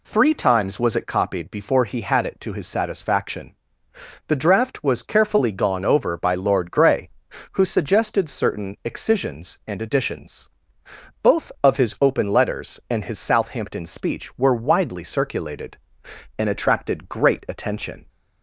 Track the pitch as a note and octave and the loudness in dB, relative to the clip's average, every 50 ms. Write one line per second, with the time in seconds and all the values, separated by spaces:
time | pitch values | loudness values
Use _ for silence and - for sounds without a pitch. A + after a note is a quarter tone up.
0 | _ - - G#3 B3 D4+ D4+ - - C#3+ A#2+ A2+ G2 F#2+ G2 - A#2+ A#2 G#2+ A#2 | _ -2 2 2 4 4 2 4 4 4 4 4 2 0 -2 0 0 2 2 0
1 | - - - A2 F#2 - - F2+ D#2+ - - G#2 - - C3+ C3 B2 - - A#2+ | -4 0 0 0 0 0 -2 -6 -6 -6 -8 -10 -4 2 2 2 2 2 -2 -6
2 | G2+ - C3+ B2 G2+ - - _ - A#2 F#2+ G#2 F#2 - - A2 F2 E2+ E2 - | -2 2 0 2 2 0 -6 _ -8 -6 -6 -6 -8 -4 -2 -2 -2 -2 -6 -8
3 | - - G2+ G2 - - - E2+ C#2+ - _ _ _ _ _ _ _ _ _ - | -2 0 0 0 0 -4 -10 -10 -10 -14 _ _ _ _ _ _ _ _ _ -20
4 | - - - - _ - D#3 C3 D3+ E3 F#3 G#3 B3+ - - - - C#3+ B2+ - | -20 -20 -20 -20 _ -4 -2 2 4 4 4 4 2 -2 -6 -2 0 0 0 0
5 | - - - G#3+ A3 - - G3+ C3 A#2 G2+ F#2+ A2+ G2 F#2+ F#2 F#2 A2 C#3 D3 | -4 0 2 2 2 4 2 2 2 0 0 0 0 0 0 0 2 2 2 2
6 | A#2+ F#2 E2+ E2 - F2+ F2+ F#2 F#2+ G2+ G2+ F#2+ F2 F2 - C#3+ D#3+ D#3 G#2+ - | 2 -2 -4 0 0 0 0 2 2 2 2 2 0 0 2 4 4 4 4 2
7 | - - - - _ _ - - - - - - F#3+ - - F#3 D3+ - F#3+ G#3+ | -2 -14 -20 -20 _ _ -20 -20 -20 -6 0 0 0 2 2 -2 0 4 2 2
8 | A3+ - - G#3 F3 D3+ - - - A#2 - G#2+ G2+ F#2+ G2+ _ _ A#2 - - | 2 2 -2 -2 -2 -2 -2 0 0 0 0 -2 -8 -8 -8 _ _ -6 -6 -4
9 | - - A3 G3 - F#2 C#2 C#2+ F2+ - - _ _ - G2+ F#2+ A2+ A2 - C3+ | 0 0 0 0 0 -4 -6 -8 -12 -12 -14 _ _ -8 -6 -6 -4 -2 0 0
10 | A#2 - D#2+ D2+ - - - - - _ _ _ _ _ _ _ _ - - - | 0 -2 -6 -8 -12 -16 -18 -18 -18 _ _ _ _ _ _ _ _ -20 -20 -20
11 | - - _ _ - A#3 D#4 E4 - - - - - C#3 B2 - B2+ A2 - - | -20 -20 _ _ 4 4 4 4 -2 -8 -6 4 4 4 4 4 0 0 2 2
12 | C#3 C#3 C3+ B2 G#2+ G2+ G2+ A#2+ C3 F#2 C#2+ C#2 C#2+ - - - _ _ A2 G#2+ | 2 2 2 0 -2 2 4 4 4 2 -2 -6 -8 -12 -14 -14 _ _ -4 -4
13 | F#2 - A2 - - - C3 A#2 A2 - - A#2+ G#2 - - G2 E2+ - - - | -2 -4 -4 -4 0 2 2 2 0 -2 -6 -8 -8 -6 -8 -8 -8 -8 -10 -6
14 | - F3 F2+ C#2+ - - - - B2+ C3+ B2 A#2 A2+ C3 E3 F#3+ F3+ A#2+ F#2+ F2 | -4 -4 -4 -4 -8 -14 -4 0 2 2 2 0 0 0 2 2 0 -2 -6 -10
15 | F2+ - - C#3 C3+ - - G2+ E2 D2+ D2+ - C#2 - - - _ _ _ _ | -10 -4 -2 -2 -2 -2 -4 -6 -4 -4 -6 -8 -10 -12 -12 -20 _ _ _ _
16 | _ - - - - - - - A2 G#2+ G2+ - - B2+ A#2 G#2+ - - F#2+ D#2+ | _ -20 -18 -18 -20 -14 -4 -2 -2 0 0 0 2 2 2 2 0 -4 -4 -4
17 | - - - A2 C3 C#3+ G#2 - - - F2+ - - G#2+ G#2 G#2+ - - - - | -6 -10 -2 2 2 2 2 0 -6 -10 -8 -6 -4 -6 -4 -4 -6 -10 -10 -12
18 | - - _ _ _ _ _ _ | -18 -20 _ _ _ _ _ _